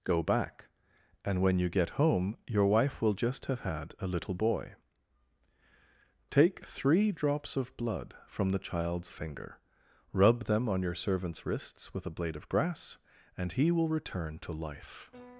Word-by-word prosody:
Go 85 -2 +2
back, - - -1 0.5
and 95 -2 0
when 95 -1 +4
you 90 0 +2
get 90 +8 +1
home 110 - +3
your 105 -4 +3
wife 110 +7 +3
will 110 -2 +4
just 120 +6 -1
have 130 -3 -2
had 80 0 -5
a 95 - -3
little 90 +1 -3
boy. 110 +5 -1 1.5
Take 165 +7 +5
three 185 +10 +3
drops 150 -4 -1
of 130 -2 -3
blood 120 -2 -4
from 95 - -1
the 95 0 +1
child's 85 0 -3
finger, 75 -5 -10 0.5
rub 115 +5 +6
them 110 +3 +2
on 95 -3 0
your 90 -1 -2
servant's 90 -2 -2
wrists - - -4
with - - -6
a 80 - -6
blade 85 -2 -3
of 75 - -12
grass 170 +1 0 0.4
and 90 -1 -3
he 150 - +4
will 165 -1 +3
return 90 - -3
to - - -8
life." 80 -2 -9
95 Hz, 165 wpm, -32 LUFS, 85-130 Hz, 1.5 s, rub